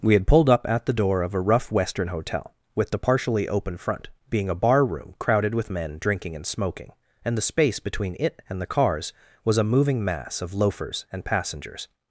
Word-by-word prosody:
We 110 -1 +6
had 100 -2 +5
pulled 155 +2 +7
up 120 -1 +6
at 115 +1 -1
the 130 - +2
door 95 -5 +2
of 90 +3 -3
a 95 - 0
rough 110 +7 +2
Western 95 -3 0
hotel, 80 -2 -6 0.2
with - - 0
the - - -1
partially 125 -5 +1
open 100 -3 -3
front, - - -5 0.2
being 100 -4 0
a 90 - -1
bar 120 +9 +5
room 105 -7 -4
crowded 105 -2 +2
with 115 -1 -2
men 80 -5 -6
drinking 90 -4 -2
and 75 - -11
smoking, - - -4 0.3
and 120 -1 -1
the - - -1
space 145 0 +2
between 100 -3 -5
it - - -2
and 95 0 -6
the 90 - -4
cars - - +1 0.3
was 110 0 +4
a - - +4
moving 130 +2 +3
mass 90 -4 -4
of 90 +1 -7
loafers 100 -1 -1
and - - -8
passengers. - - -4
105 Hz, 215 wpm, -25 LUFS, 95-115 Hz, 0.3 s, pulled